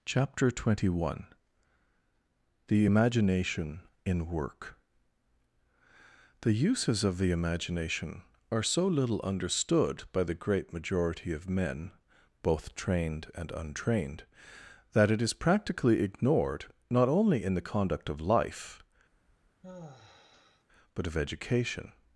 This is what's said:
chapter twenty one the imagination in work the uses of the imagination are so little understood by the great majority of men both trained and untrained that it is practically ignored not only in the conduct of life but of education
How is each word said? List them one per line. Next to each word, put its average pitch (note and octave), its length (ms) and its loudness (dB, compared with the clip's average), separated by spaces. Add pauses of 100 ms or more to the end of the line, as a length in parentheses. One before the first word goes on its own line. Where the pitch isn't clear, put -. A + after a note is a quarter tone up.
chapter - 460 2
twenty G2 540 2
one - 280 -6 (1400)
the G#2 200 4
imagination F#2+ 1000 2 (200)
in F2 220 -2
work D#2+ 500 -8 (1600)
the A2 140 2
uses B2+ 500 0
of F#2 140 0
the F#2 140 2
imagination E2+ 920 -4 (260)
are A2+ 140 -2
so F3+ 240 0
little C3 340 0
understood F2+ 840 0 (100)
by F#2 100 2
the E2 100 -2
great F#2+ 380 -2
majority E2+ 640 -2
of F2 160 -8
men F2 420 -2 (500)
both D#2+ 320 0
trained E2 600 -2
and D#2+ 160 -10
untrained D#2 720 -4 (680)
that G#2+ 180 6
it A2 80 2
is A#2 140 -2
practically - 680 2
ignored G2 720 0 (160)
not B2 220 4
only E3+ 340 2
in F#2+ 100 0
the F2 80 0
conduct F#2+ 460 -2
of D2+ 140 -6
life - 600 0 (2250)
but F2+ 100 -4
of E2 100 -6
education - 760 -4 (240)